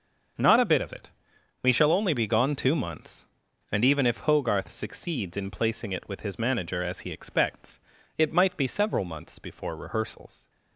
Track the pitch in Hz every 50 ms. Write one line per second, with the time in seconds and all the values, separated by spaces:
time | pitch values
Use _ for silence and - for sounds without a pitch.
0 | _ _ _ _ _ _ _ - 120 156 208 247 247 165 160 127 90 - - -
1 | - - _ _ _ _ _ _ _ _ _ _ - 127 123 - 156 151 165 196
2 | 220 196 147 123 113 101 113 110 127 143 147 - - 135 160 160 98 85 80 -
3 | - - - - - _ _ _ _ _ _ _ _ _ - 104 113 131 143 139
4 | 131 120 110 - - - 151 151 127 117 104 98 95 - - - - 104 - -
5 | - 175 165 131 101 85 - 101 98 98 - - 117 113 113 - - 101 95 92
6 | - - 98 - - 104 95 - 110 123 131 107 87 87 92 90 90 87 92 -
7 | - 90 80 - - - _ 165 135 82 - _ - - - - _ _ _ _
8 | _ _ _ - 160 143 147 175 190 185 - - 135 127 - - - 220 156 113
9 | 95 87 80 78 78 - - - - 90 - - - 87 82 78 82 - - 110
10 | 110 - - - - - - - - _ _ _ _ _ _